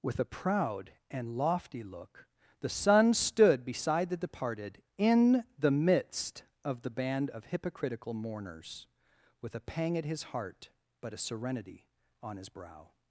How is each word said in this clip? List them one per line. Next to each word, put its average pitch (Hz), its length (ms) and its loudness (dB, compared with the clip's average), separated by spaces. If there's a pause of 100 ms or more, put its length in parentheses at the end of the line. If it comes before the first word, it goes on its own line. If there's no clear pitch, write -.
With 131 160 -2
a 120 60 0
proud 123 640 -4 (200)
and 120 220 -8
lofty 139 500 -2
look 92 420 -14 (360)
the - 80 -4
son 214 440 6
stood 165 520 6
beside 160 440 -2
the 180 80 -4
departed 113 640 -8 (160)
in 233 460 6 (140)
the 143 140 4
midst 151 720 0 (200)
of 127 200 -4
the 123 80 -6
band 135 400 -2
of 113 140 -12
hypocritical 131 680 -6
mourners, 104 720 -10 (560)
with 117 140 -10
a 113 40 -6
pang 165 380 -2
at 160 80 -4
his 151 180 -6
heart, - 460 -8 (320)
but 110 120 -8
a 104 40 -12
serenity 110 680 -8 (340)
on 107 160 -10
his 92 120 -14
brow. 82 420 -18 (180)